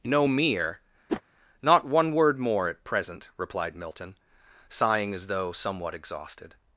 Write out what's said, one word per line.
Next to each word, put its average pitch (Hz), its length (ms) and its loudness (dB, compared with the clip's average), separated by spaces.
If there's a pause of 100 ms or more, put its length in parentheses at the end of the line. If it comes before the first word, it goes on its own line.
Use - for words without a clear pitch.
"No 143 240 4
mere. 131 540 0 (800)
Not 160 240 4
one 160 280 2
word 151 260 4
more 107 300 2
at - 160 -8
present," 87 520 -4
replied 85 400 -6
Milton, 87 400 -12 (520)
sighing 107 440 2
as 92 140 -8
though 95 260 -2
somewhat 90 420 -6
exhausted. 80 600 -12 (220)